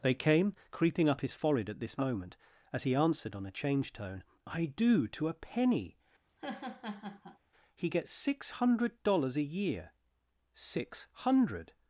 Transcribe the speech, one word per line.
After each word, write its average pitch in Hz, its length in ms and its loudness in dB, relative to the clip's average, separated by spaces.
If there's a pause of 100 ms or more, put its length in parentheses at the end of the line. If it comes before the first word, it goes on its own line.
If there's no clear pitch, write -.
They 131 120 4
came 160 420 4 (160)
creeping 170 360 2
up 143 140 2
his - 140 -4
forehead 131 340 0
at 101 100 -8
this - 180 -6
moment, 117 380 -4 (380)
as - 100 -4
he 127 120 2
answered 147 400 0
on 98 100 -6
a 95 60 -10
changed 139 440 -2
tone: 95 280 -8 (240)
"I 165 180 -4
do, 185 440 4
to - 180 -4
a 160 60 -2
penny; 196 640 -2 (1800)
he 170 140 -2
gets - 200 -2
six - 400 -4
hundred 240 540 2
dollars 147 340 4
a 147 60 0
year."" 147 500 -4 (600)
Six - 580 -8
hundred 190 640 2 (160)